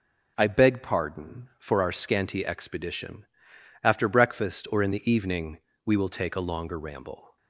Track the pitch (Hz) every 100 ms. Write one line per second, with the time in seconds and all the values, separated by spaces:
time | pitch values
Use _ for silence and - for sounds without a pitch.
0 | _ _ _ - 107 101 131 123 - 92
1 | 78 78 76 123 123 _ - 104 90 -
2 | - 101 95 98 92 85 - 85 85 -
3 | - - - _ _ - - - 117 107
4 | 113 120 120 - 101 - - 104 101 101
5 | - 113 95 90 80 78 _ _ - 104
6 | 95 - 90 95 90 82 82 85 76 69
7 | 65 - - _